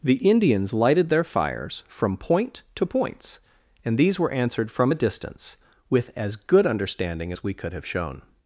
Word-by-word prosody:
The 130 -3 +5
Indians 135 - +4
lighted 145 +10 +4
their 160 +1 +4
fires 165 - -3
from 95 - -2
point 180 - -1
to 190 - 0
points, 260 +7 -3 0.5
and 115 -1 0
these 180 +6 +4
were 165 - +1
answered 120 -4 -1
from 125 +1 +2
a 160 - +3
distance 115 - -4 0.3
with 125 -1 +1
as 105 -2 -5
good 185 - +5
understanding 90 - -3
as 90 - -9
we 100 -1 -4
could - - -8
have - - -10
shown. - - -5
125 Hz, 175 wpm, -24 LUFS, 105-170 Hz, 0.5 s, The